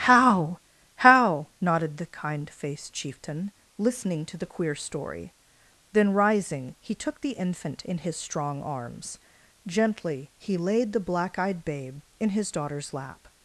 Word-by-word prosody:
"How! 240 -10 +8 0.4
how!" 230 - +8
nodded 165 -4 +1
the 175 - -7
kind 150 -2 -6
faced 150 0 -8
chieftain, 155 +6 -7 0.3
listening 205 -8 -1
to 180 +2 -11
the 185 - -6
queer 170 -4 -3
story. 140 - -8 0.6
Then 210 -2 +6
rising, 195 -10 +2
he 220 - -5
took 300 +8 -6
the 285 -3 -2
infant 180 - -5
in 180 -2 -4
his 165 -2 -5
strong 145 -3 -4
arms; 130 -5 -8 0.5
gently 170 -9 -1
he 195 -3 -3
laid 210 +6 +1
the 235 - +2
black 180 -1 -2
eyed 185 -2 -1
babe 140 -4 -7 0.2
in 220 -1 +2
his 210 -1 -1
daughter's 145 0 -5
lap. 135 -2 -10
175 Hz, 145 wpm, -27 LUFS, 150-205 Hz, 0.6 s, How